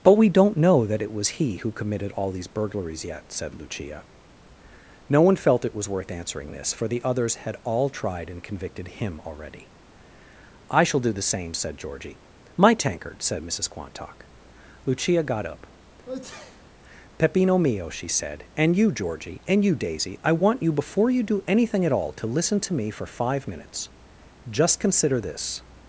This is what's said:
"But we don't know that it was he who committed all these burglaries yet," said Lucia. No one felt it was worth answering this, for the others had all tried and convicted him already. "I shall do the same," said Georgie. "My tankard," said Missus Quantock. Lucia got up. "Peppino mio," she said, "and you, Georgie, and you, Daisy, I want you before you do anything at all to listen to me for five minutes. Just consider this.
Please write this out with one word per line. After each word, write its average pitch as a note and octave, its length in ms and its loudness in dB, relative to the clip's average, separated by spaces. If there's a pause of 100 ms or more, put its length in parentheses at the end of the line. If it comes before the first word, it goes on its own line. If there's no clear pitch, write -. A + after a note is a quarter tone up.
"But F#3 100 10
we A3 160 8
don't F#3+ 280 6
know D3+ 300 6
that G#2+ 140 -2
it G#2 100 -4
was G#2 280 -4
he A#2+ 180 0
who A2 140 -4
committed G#2 400 -4
all G2 200 -2
these F#2 160 -8
burglaries F#2+ 560 -6
yet," D2+ 300 -12
said D2+ 220 -8
Lucia. D2 500 -12 (1040)
No C#3+ 120 6
one F#3 140 8
felt B2+ 300 4
it A2+ 100 -4
was G#2 140 -6
worth F#2+ 220 -4
answering D#2+ 420 -8
this, - 200 -6
for A2+ 140 -4
the A#2+ 160 -4
others B2 400 -2
had A2 220 -6
all B2 240 0
tried F2 400 -6
and F2 140 -12
convicted F2+ 560 -8
him F2+ 260 -4
already. D2+ 460 -14 (1000)
"I D#3 140 6
shall C#3+ 160 0
do A#2+ 100 2
the G2 100 -4
same," F2 320 -4
said D#2 240 -8
Georgie. D2 420 -12 (360)
"My G#3 200 6
tankard," - 460 -6
said E2 220 -4
Missus - 260 -6
Quantock. - 600 -14 (580)
Lucia D#3+ 380 0
got A2 240 -4
up. D2+ 180 -12 (1500)
"Peppino F#3 400 4
mio," G#2+ 320 2
she - 180 -10
said, D2+ 480 -6
"and D#3+ 180 4
you, G#3 160 4
Georgie, F2 560 -6
and G3+ 200 2
you, F3+ 100 2
Daisy, F2+ 480 -4
I D#3 80 4
want G3 300 2
you E3 100 2
before G3 380 0
you B3+ 120 2
do G3+ 240 0
anything G3+ 380 2
at D#3 80 2
all E2 220 0
to - 120 -6
listen E3 360 0
to - 120 -4
me G#2+ 160 -2
for G2 160 -8
five C3 400 -2
minutes. - 440 -10 (600)
Just C#3 300 2
consider C#3+ 400 2
this. - 420 -8 (260)